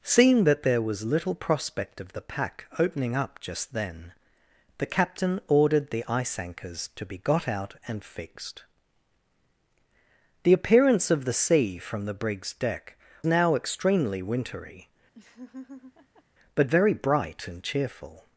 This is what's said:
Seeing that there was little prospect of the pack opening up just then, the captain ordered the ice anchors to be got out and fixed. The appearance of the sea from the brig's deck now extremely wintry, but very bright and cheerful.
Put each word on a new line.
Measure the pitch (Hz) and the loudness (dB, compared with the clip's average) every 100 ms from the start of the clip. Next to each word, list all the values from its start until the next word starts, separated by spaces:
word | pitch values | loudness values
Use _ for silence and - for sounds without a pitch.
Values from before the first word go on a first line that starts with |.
Seeing | - - 254 254 | 4 6 8 6
that | 160 143 | 4 4
there | 131 120 | 2 0
was | 110 101 | 0 -4
little | 110 156 185 | -2 -2 -2
prospect | 175 - 151 - - 92 - | -6 -2 -2 -2 -6 -8 -10
of | 92 | -12
the | 104 | -12
pack | - - 120 - - - | -10 -6 -6 -8 -14 -2
opening | 180 151 123 | -2 0 -4
up | 127 131 - | -2 -4 -8
just | - 87 - | -10 -10 -8
then, | 117 98 82 85 _ _ _ _ _ _ - | -6 -6 -8 -18 _ _ _ _ _ _ -8
the | - | -4
captain | - 180 - 185 185 - | 0 -2 -2 -4 -4 2
ordered | 147 151 151 139 | 4 4 2 0
the | 113 117 | -8 -4
ice | 120 123 - | -4 -4 -8
anchors | 87 - 92 85 - | -10 -12 -12 -12 -12
to | - | -12
be | 98 92 | -12 -6
got | - 160 139 | -2 -2 -2
out | 101 98 - - | -6 -8 -12 -10
and | 107 | -10
fixed. | - - 82 - - - - _ _ _ _ _ _ _ _ _ _ _ _ _ _ _ _ _ | -10 -12 -12 -14 -16 -16 -20 _ _ _ _ _ _ _ _ _ _ _ _ _ _ _ _ _
The | 175 | 4
appearance | 180 - 233 277 214 - | 4 6 6 8 4 2
of | 156 | 0
the | 127 | 0
sea | 117 - 160 110 90 | -2 4 4 4 -4
from | - 107 | -8 -6
the | 101 | -6
brig's | 101 113 98 - | -4 -6 -6 -10
deck | - 120 82 - _ _ - | -6 -4 -4 -12 _ _ -4
now | 160 170 175 | 0 2 4
extremely | 135 - - 190 196 120 95 | 2 -2 0 2 2 2 -2
wintry, | 92 123 120 87 82 - - _ _ 226 - - 247 262 262 269 254 _ _ _ _ _ _ - | -2 -4 -4 -10 -14 -20 -20 _ _ -20 -20 -20 -18 -16 -16 -20 -20 _ _ _ _ _ _ 0
but | 135 | 2
very | 160 208 | 4 2
bright | 143 139 147 82 - - | 2 0 0 0 -10 -12
and | 90 | -10
cheerful. | - 139 135 - 73 82 _ | -6 -2 -4 -6 -18 -18 _